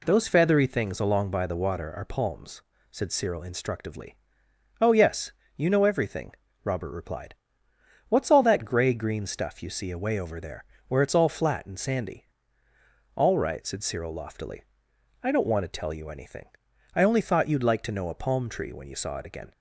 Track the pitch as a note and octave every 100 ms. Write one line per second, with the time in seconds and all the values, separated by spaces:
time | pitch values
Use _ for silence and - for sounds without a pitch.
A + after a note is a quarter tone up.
0 | - G#3+ - F3 E3 D3+ C3+ B2 G#2 G2+
1 | G2+ G2+ G2 F#2 F2+ E2+ F#2+ F#2 D#2 -
2 | F#2+ - G#2+ C2 - - _ _ _ -
3 | G2 - G2 E2+ F2 F2+ - E2+ E2+ D#2
4 | - _ _ _ _ _ _ _ A#3 A3
5 | G3 - - _ _ - D#3+ G3+ G3+ F#3+
6 | G#2 D2+ G#1+ - _ _ G#2 F#2 D#2+ E2+
7 | - D#2 - - _ _ _ _ _ _
8 | _ B3 - C#4+ A#3 G#3 A2+ A#2 C3 A#2
9 | A2 G#2+ G2 - F2 - E2+ - F#2 F2
10 | G#2 G#2+ E2 E2 D#2+ A#1 - _ _ C3
11 | C#3 E3+ D#3+ - D#3+ C3 - F#2+ - C3
12 | A2+ - _ _ _ _ _ _ _ _
13 | _ - D3+ F3+ D#2+ D#2 - G2 - F2
14 | E2 D#2+ D2+ - D#2 G1+ _ _ _ _
15 | _ _ B3+ C#4 A2 G#2+ F2 - D#2 D#2
16 | D#2 C#2+ B1 - - _ _ _ _ -
17 | G3 A#3 - E3+ C#3+ D3 A#2+ A2+ - G2
18 | F2 D#2 C3 C3 A#2+ - - - C#2 C2
19 | - C#2 - C#2 - _